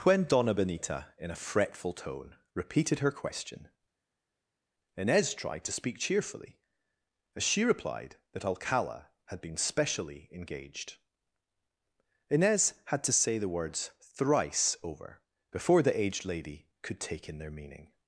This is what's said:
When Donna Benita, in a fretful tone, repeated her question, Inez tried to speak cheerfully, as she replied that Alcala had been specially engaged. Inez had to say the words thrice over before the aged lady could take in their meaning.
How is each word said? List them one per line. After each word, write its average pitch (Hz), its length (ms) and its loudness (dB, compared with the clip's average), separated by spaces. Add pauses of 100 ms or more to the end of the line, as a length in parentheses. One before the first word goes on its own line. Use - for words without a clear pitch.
When 190 200 8
Donna 123 320 6
Benita, 87 640 -2
in 85 100 -8
a 85 60 -6
fretful - 580 0
tone, 67 440 -10 (180)
repeated 147 440 0
her 139 120 2
question, - 560 -10 (1300)
Inez 135 380 2
tried - 300 -6
to - 60 -6
speak - 280 -6
cheerfully, - 580 -4 (800)
as - 80 -4
she - 200 2
replied 67 520 0 (180)
that - 100 -6
Alcala 92 680 0 (160)
had 92 140 -10
been 82 160 -8
specially 76 800 -2
engaged. 73 640 -10 (1300)
Inez 190 540 4
had 139 180 -2
to 120 100 0
say 113 240 2
the 104 120 0
words 82 420 -4 (100)
thrice - 800 0
over - 400 -12 (300)
before 170 320 4
the 143 120 4
aged 101 300 0
lady 78 440 -6 (120)
could - 180 -8
take - 300 -8
in 78 80 -10
their 76 140 -8
meaning. 71 400 -14 (160)